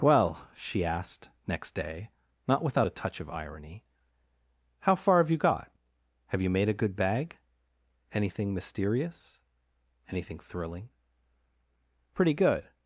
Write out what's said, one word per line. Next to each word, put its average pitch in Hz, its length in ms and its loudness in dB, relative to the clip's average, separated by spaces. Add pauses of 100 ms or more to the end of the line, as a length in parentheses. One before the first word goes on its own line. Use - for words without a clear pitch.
"Well," 123 540 4
she - 300 -4
asked, 85 440 -6 (160)
next - 300 -6
day, 82 360 -8 (360)
not 139 160 0
without 131 240 0
a 95 60 0
touch - 280 -8
of 73 120 -10
irony, 78 520 -12 (960)
"how 190 140 4
far 180 220 4
have 165 140 4
you 160 80 4
got? - 340 0 (540)
Have 95 160 0
you 92 80 2
made 95 180 4
a 104 60 0
good 104 200 0
bag? 104 440 -2 (760)
Anything 101 400 -2
mysterious? 107 880 -4 (680)
Anything 85 300 -6
thrilling?" 87 520 -10 (1200)
"Pretty 165 220 2
good." 147 340 2 (160)